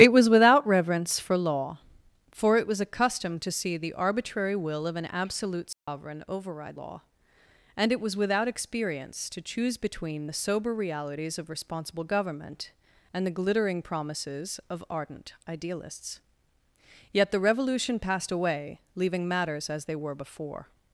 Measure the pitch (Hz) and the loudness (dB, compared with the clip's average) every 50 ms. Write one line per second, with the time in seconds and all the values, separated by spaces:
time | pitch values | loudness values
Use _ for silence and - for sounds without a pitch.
0 | 226 247 226 254 240 226 220 220 226 233 262 285 277 214 196 185 170 170 175 170 | 12 12 12 8 8 10 10 10 10 10 10 8 6 6 4 4 4 4 0 0
1 | 170 - - - - - 185 180 180 165 147 139 135 139 160 - - - - - | 0 -2 -4 -4 0 0 0 2 2 0 0 0 -2 -4 -8 -14 -18 -20 -20 -20
2 | _ - _ _ _ _ - - - 214 220 233 - 196 214 196 202 - - - | _ -20 _ _ _ _ -6 2 4 6 6 6 4 2 0 -2 -2 -4 0 0
3 | 240 247 - - - 175 170 160 - 185 170 - - 185 170 160 160 165 - - | 0 0 0 -2 -4 -4 -4 -4 -4 -4 -4 -4 -2 -4 -4 -4 -4 -6 -4 0
4 | 180 190 208 240 240 - - 214 196 196 202 202 165 156 151 151 156 170 165 170 | 0 0 0 0 -4 -4 -4 -2 -2 0 0 -2 -2 -2 -2 -2 -2 -2 -4 -4
5 | 165 - - 180 185 190 - - 226 196 180 175 175 - - _ _ - 147 147 | -6 -4 -4 -4 -4 -4 -4 -6 -4 -4 -4 -4 -6 -8 -14 _ _ -10 -10 -10
6 | 156 151 151 151 - - 185 196 190 190 160 151 147 143 143 139 135 - - - | -10 -12 -14 -14 -8 -8 -8 -8 -6 -10 -10 -10 -12 -12 -12 -12 -12 -12 -12 -14
7 | _ _ _ _ _ _ _ _ _ _ _ _ _ _ _ - 208 226 254 247 | _ _ _ _ _ _ _ _ _ _ _ _ _ _ _ 0 2 2 2 2
8 | 214 214 190 202 208 196 196 202 226 247 233 - - _ - 233 220 185 151 135 | 0 -4 0 0 0 2 2 2 0 0 -2 -6 -8 _ -4 -2 -2 -2 -2 -4
9 | 135 - - - - - - 185 165 - - 226 240 254 233 - - 202 - - | -8 -12 -12 -12 -10 -10 -10 -12 -12 -8 -4 -2 -2 -2 -2 -2 -6 -6 -6 -6
10 | 175 160 151 151 151 151 156 - - 208 202 214 214 233 233 220 202 175 151 147 | -6 -6 -6 -6 -6 -6 -6 -4 -2 0 0 0 0 -2 -4 -2 -4 -4 -4 -4
11 | 147 143 143 151 156 160 160 - 151 139 160 - - - 165 165 151 - - 165 | -6 -6 -6 -6 -6 -6 -6 -8 -8 -8 -10 -12 -8 -8 -8 -8 -8 -8 -8 -8
12 | 165 160 202 202 196 180 151 147 156 156 147 - - - _ _ _ _ _ _ | -4 0 0 0 0 -2 -6 -8 -10 -14 -12 -12 -14 -14 _ _ _ _ _ _
13 | _ _ - 180 190 185 165 180 185 196 208 226 214 196 180 175 - - 175 156 | _ _ -4 -2 -2 -2 -2 0 0 2 2 2 2 2 0 -2 -4 -4 -4 -4
14 | 151 147 151 - - 151 139 139 165 196 - - _ _ 180 165 - _ 170 160 | -4 -4 -6 -8 -8 -8 -8 -8 -8 -10 -10 -12 _ _ -10 -10 -8 _ -6 -6
15 | 147 - 143 - - - - - _ - 170 151 165 170 180 156 - - - - | -6 -8 -12 -16 -16 -18 -20 -16 _ -10 -10 -8 -6 -6 -6 -6 -8 -12 -14 -14
16 | - - - - _ _ _ _ _ _ _ _ _ _ _ _ _ - - - | -12 -14 -14 -14 _ _ _ _ _ _ _ _ _ _ _ _ _ -20 -20 -20
17 | - _ - 196 202 196 - 196 185 208 226 247 269 262 254 240 - - 240 214 | -20 _ 2 2 4 4 2 2 4 4 4 4 2 0 0 0 0 -2 -2 -2
18 | - 185 190 185 - - 185 170 180 175 151 143 147 139 135 - _ _ _ 180 | -2 -2 -2 -2 -2 -4 -2 0 0 0 0 -2 -4 -10 -14 -16 _ _ _ -2
19 | 185 185 180 180 175 175 180 180 175 160 151 147 - - 151 151 147 - 156 151 | -2 0 0 0 -2 0 0 0 0 -2 -4 -6 -6 -6 -6 -6 -6 -6 -6 -4
20 | 151 147 139 139 139 - - - 156 143 143 - - - _ _ _ _ | -4 -6 -6 -8 -10 -12 -10 -10 -10 -8 -10 -12 -14 -16 _ _ _ _